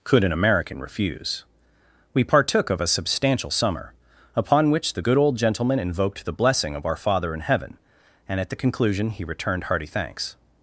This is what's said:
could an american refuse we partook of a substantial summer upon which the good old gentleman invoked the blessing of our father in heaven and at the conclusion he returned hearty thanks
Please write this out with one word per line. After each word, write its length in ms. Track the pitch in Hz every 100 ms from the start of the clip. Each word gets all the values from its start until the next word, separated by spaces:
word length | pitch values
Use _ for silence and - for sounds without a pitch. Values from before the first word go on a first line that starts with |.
could 200 | - 127
an 80 | 95
american 480 | 80 107 95 78 67
refuse 640 | 67 - 95 - - - _ _ _ _ _ _ _
we 100 | 135
partook 460 | 123 147 135 220 -
of 120 | 90
a 60 | 85
substantial 640 | - 85 - 135 127 73
summer 420 | - 113 85 - _ _ _ _
upon 360 | - - 143 151
which 220 | 156 -
the 80 | -
good 180 | 98 131
old 200 | 147 120
gentleman 420 | 113 104 123 131
invoked 460 | 90 87 98 -
the 80 | -
blessing 420 | 78 120 - 78
of 100 | 73
our 120 | 82 80
father 380 | 104 95 87
in 60 | 80
heaven 380 | 80 120 69 - _ _ _ _ -
and 120 | 95
at 100 | 95
the 80 | -
conclusion 540 | 131 - 110 98 110
he 140 | 98
returned 400 | 80 80 - 92
hearty 220 | - 87 80
thanks 500 | - 76 - - - _ _